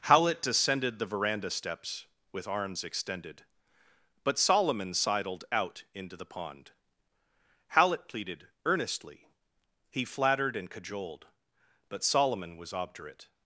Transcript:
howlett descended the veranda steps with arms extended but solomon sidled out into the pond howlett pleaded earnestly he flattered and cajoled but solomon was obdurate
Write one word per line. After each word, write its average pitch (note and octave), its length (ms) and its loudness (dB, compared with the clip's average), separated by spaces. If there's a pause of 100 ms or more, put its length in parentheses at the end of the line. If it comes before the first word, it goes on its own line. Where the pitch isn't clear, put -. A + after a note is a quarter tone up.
howlett D#3+ 360 8
descended B2+ 560 2
the G#2+ 80 0
veranda G2+ 460 0
steps - 560 -8 (240)
with F#2 160 -8
arms G2 360 -4
extended E2+ 600 -8 (800)
but - 160 2
solomon B2+ 560 2
sidled F#2+ 560 0
out G#2+ 320 -2 (100)
into F#2 240 -10
the F2+ 80 -10
pond D2+ 460 -10 (960)
howlett F3 400 4
pleaded F#2 400 -8 (180)
earnestly C#3+ 600 -2 (640)
he C3 120 -4
flattered C3+ 520 0
and F#2 160 -6
cajoled F#2+ 560 -8 (600)
but - 160 -6
solomon G#2 540 2
was E2+ 160 -10
obdurate F2+ 540 -8 (180)